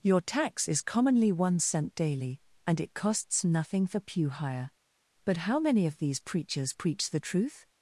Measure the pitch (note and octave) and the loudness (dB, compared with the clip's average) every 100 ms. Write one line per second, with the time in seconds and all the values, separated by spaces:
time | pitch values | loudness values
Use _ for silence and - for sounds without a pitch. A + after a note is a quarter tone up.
0 | G3 F#3 - C4+ D4 - - D3+ - A#3 | 4 2 2 -2 -2 -2 -2 -2 0 2
1 | C4 B3 A3 E3+ F#3 F3 - D#3+ D3 - | 4 4 4 4 2 2 0 0 -2 -2
2 | D#3 C#3 B2+ C3+ _ _ - D#3+ - - | -2 -2 -4 -8 _ _ -2 -2 -2 -4
3 | G#3 G#3+ - - F3+ E3 D#3 G3 F#3+ G#3 | -2 -2 -2 0 2 0 0 -2 0 -2
4 | - F#3 D3 C#3 C#3+ B2+ B2+ _ _ _ | -4 -2 -2 -2 -6 -4 -8 _ _ _
5 | _ _ - E3+ F3 C#4+ D#4 A#3 E3 D3+ | _ _ -4 -2 0 0 2 2 2 0
6 | D3 C3+ - F3+ D3 C#3+ C3+ - F3 C#3+ | -4 -4 -4 -4 -4 -4 -4 -2 -4 -2
7 | - D#3 - F3 C4 - - _ | -4 -4 -2 -2 -2 -6 -20 _